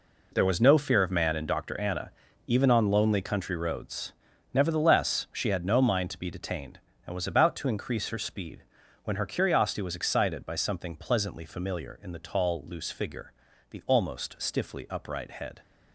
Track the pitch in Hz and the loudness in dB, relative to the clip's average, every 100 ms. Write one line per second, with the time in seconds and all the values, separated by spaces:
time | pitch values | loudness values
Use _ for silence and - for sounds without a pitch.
0 | _ _ _ - 95 90 123 156 - 113 | _ _ _ 2 2 6 6 6 4 4
1 | 90 90 80 80 76 78 - - 104 85 | 4 2 2 0 0 -2 -2 -4 -2 -2
2 | - _ _ _ - 120 135 120 104 104 | -6 _ _ _ 0 2 6 6 6 4
3 | 110 104 - 101 - 87 82 67 55 - | 4 2 0 -4 -2 -2 -2 -4 -8 -12
4 | - _ _ _ _ 139 147 156 160 104 | -12 _ _ _ _ 0 2 2 4 4
5 | 71 - - - 113 95 87 120 127 92 | 4 -6 -6 -4 -2 0 2 2 4 2
6 | 90 - 90 85 - 85 69 - _ _ | -2 -6 -8 -8 -8 -8 -8 -18 _ _
7 | - 90 92 92 160 - 135 107 - 117 | -10 -6 0 2 2 2 -2 -2 -2 -4
8 | - 113 - - 85 53 _ _ _ _ | -4 -6 -6 -8 -10 -12 _ _ _ _
9 | - 101 101 - 185 147 104 - 92 85 | -4 -2 -2 0 2 4 2 -2 -4 -4
10 | - 120 101 78 - 82 - 92 85 78 | 0 2 2 -2 -6 -4 -4 -4 -6 -10
11 | - 120 98 64 82 - 92 90 64 55 | -2 0 0 -8 -10 -6 -4 -4 -6 -12
12 | 95 85 - 98 90 82 - 85 - - | -10 -10 -4 0 0 -2 -6 -8 -8 -6
13 | 95 - - _ _ _ _ 98 - 127 | -6 -6 -14 _ _ _ _ -12 2 2
14 | 87 62 - - - - 104 71 - 87 | 2 -6 -10 -8 -6 -4 -6 -10 -8 -8
15 | - 71 60 - 69 - _ _ _ | -6 -8 -8 -10 -12 -12 _ _ _